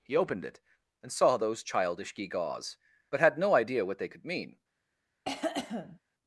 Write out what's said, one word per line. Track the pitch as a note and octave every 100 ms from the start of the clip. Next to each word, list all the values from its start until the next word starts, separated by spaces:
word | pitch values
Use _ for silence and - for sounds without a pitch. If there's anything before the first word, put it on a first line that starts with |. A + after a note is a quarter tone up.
He | - D3
opened | F#3 G#2+
it, | C#2 - _ _ _ _
and | C3
saw | - E3 B2
those | A2 A2+
childish | - A2+ F2+ F2 F2+
gewgaws, | - F#2+ F#2+ D#2+ A#1+ - - _ _ _
but | C#3+
had | D#3 C#3+
no | G3+
idea | D3+ A2+ B2+
what | F#2+ G2
they | F2+
could | E2+
mean. | C3+ F3 C2+ - _ _ _ _ _ _ - - E4 D4+ - A3 D#3 E3 _ _